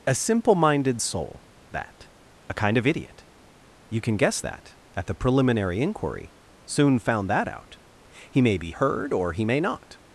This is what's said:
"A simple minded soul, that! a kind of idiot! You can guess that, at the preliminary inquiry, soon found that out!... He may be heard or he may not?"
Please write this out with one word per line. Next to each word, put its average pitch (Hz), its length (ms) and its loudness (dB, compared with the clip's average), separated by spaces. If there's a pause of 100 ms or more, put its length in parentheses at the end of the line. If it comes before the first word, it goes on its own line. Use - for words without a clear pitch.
"A 135 80 2
simple 226 400 2
minded 143 460 2
soul, - 440 -6 (260)
that! - 380 -12 (400)
a - 60 -10
kind 107 240 2
of 110 80 0
idiot! - 400 -4 (640)
You 113 120 -4
can 110 160 -2
guess 160 240 0
that, - 360 -12 (200)
at 87 100 -6
the 92 80 -6
preliminary 120 680 0
inquiry, - 520 -6 (320)
soon 135 340 2
found 104 300 -2
that 180 180 0
out!... - 300 -16 (540)
He 135 100 4
may 107 160 4
be 82 140 -8
heard 151 440 -2
or 90 200 -2
he 107 120 -2
may 123 140 0
not?" - 380 -6 (160)